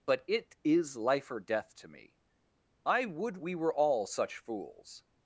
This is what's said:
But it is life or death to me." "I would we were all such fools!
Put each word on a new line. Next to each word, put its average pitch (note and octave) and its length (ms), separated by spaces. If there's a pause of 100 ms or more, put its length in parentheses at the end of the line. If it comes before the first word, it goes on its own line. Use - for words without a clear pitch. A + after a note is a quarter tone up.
But C3 220
it A3 360
is D#3 340
life C3+ 340
or A#2 80
death G#2 360
to - 120
me." C#2 300 (680)
"I A#3+ 200
would F#3+ 320
we E3+ 180
were D#3+ 180
all C#3 340
such - 300
fools! F2 680 (220)